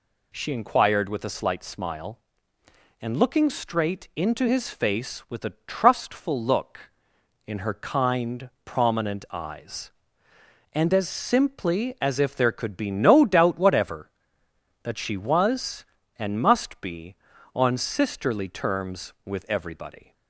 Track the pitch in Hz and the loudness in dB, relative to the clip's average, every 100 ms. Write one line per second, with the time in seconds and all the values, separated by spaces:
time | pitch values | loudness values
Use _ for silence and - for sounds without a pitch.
0 | _ _ _ - - 127 104 127 104 104 | _ _ _ -8 -6 -6 -2 4 4 4
1 | 98 104 107 - 101 90 - - 87 78 | 0 -4 -6 -2 -2 -2 -8 -8 -6 -6
2 | 104 120 _ _ _ _ _ _ _ _ | -10 -12 _ _ _ _ _ _ _ _
3 | 113 123 247 302 302 - - 170 160 190 | -6 0 2 2 0 -2 -4 -2 -2 -4
4 | - - 196 233 247 254 - - 110 101 | -10 -4 -2 0 0 0 -2 -2 0 0
5 | 127 - - 120 110 - - - 233 254 | -4 -12 -10 -8 -8 -10 -14 4 4 4
6 | - - - 135 113 117 - - - _ | -6 -10 -4 -2 2 0 0 -20 -20 _
7 | _ _ _ _ - 104 101 98 - 143 | _ _ _ _ -8 -6 -4 -6 -4 0
8 | 127 127 117 123 127 _ - - 120 113 | 2 0 -4 -8 -12 _ -6 2 2 2
9 | 107 101 - 90 80 76 - - - _ | -2 -4 -8 -8 -8 -12 -14 -14 -16 _
10 | _ _ _ _ - _ _ 151 165 190 | _ _ _ _ -20 _ _ 0 4 2
11 | 185 - - 247 277 - 175 180 254 - | 0 -8 0 2 2 0 -2 0 -4 -2
12 | 139 127 139 - 123 - 110 90 104 98 | -2 0 -2 2 2 2 -6 -4 -4 4
13 | 131 294 240 175 175 160 190 135 98 78 | 6 8 6 4 4 4 2 2 -2 -6
14 | - _ _ _ _ _ _ _ - 110 | -12 _ _ _ _ _ _ _ -10 -8
15 | - 101 107 165 202 254 - - _ _ | -6 -6 0 2 2 0 -8 -14 _ _
16 | _ - 104 104 160 233 - - 92 85 | _ -8 -4 0 2 2 0 -10 -10 -10
17 | 85 - _ - - 117 127 127 - - | -14 -20 _ -20 -10 2 2 2 -2 0
18 | 285 - 135 107 95 - 113 98 92 92 | 0 0 -2 -2 -6 -4 -2 -2 -4 -10
19 | - _ - 98 - 104 85 82 76 - | -14 _ -8 -8 -2 -4 -4 -12 -14 -16
20 | - _ | -20 _